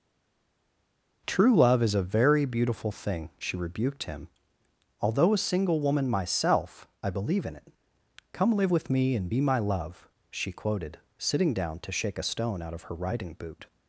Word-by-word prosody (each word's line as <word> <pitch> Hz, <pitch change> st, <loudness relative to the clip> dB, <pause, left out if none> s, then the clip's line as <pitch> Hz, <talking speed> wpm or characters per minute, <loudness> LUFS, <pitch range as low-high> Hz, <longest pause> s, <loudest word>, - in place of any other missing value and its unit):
"True 250 Hz, -, +5 dB
love 125 Hz, -6 st, +6 dB
is 105 Hz, -3 st, +2 dB
a 100 Hz, -, +2 dB
very 130 Hz, +10 st, +4 dB
beautiful 120 Hz, -3 st, -1 dB
thing," 85 Hz, -6 st, -6 dB
she -, -, -4 dB
rebuked 110 Hz, +11 st, -3 dB
him. -, -, -10 dB, 0.7 s
"Although 140 Hz, -, +3 dB
a 210 Hz, -, +3 dB
single 180 Hz, -4 st, +1 dB
woman 140 Hz, -2 st, +1 dB
myself, 95 Hz, -7 st, 0 dB, 0.2 s
I 100 Hz, -, -1 dB
believe 110 Hz, -, -2 dB
in -, -, -9 dB
it. -, -, -22 dB, 0.6 s
'Come 205 Hz, +5 st, +2 dB
live 195 Hz, -3 st, +1 dB
with 165 Hz, -5 st, 0 dB
me 130 Hz, -1 st, +2 dB
and 95 Hz, -5 st, -4 dB
be 120 Hz, +7 st, 0 dB
my 135 Hz, -2 st, +2 dB
love,'" 90 Hz, -6 st, -4 dB, 0.2 s
she -, -, -4 dB
quoted, 100 Hz, -8 st, -5 dB, 0.2 s
sitting 155 Hz, -2 st, +1 dB
down 85 Hz, -4 st, -4 dB
to 95 Hz, -, -10 dB
shake 100 Hz, +1 st, -2 dB
a -, -, -3 dB
stone 115 Hz, -6 st, -2 dB
out 85 Hz, 0 st, -8 dB
of 85 Hz, -, -11 dB
her -, -, -9 dB
riding 90 Hz, 0 st, -5 dB
boot. 80 Hz, -1 st, -13 dB
115 Hz, 175 wpm, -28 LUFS, 95-140 Hz, 0.7 s, love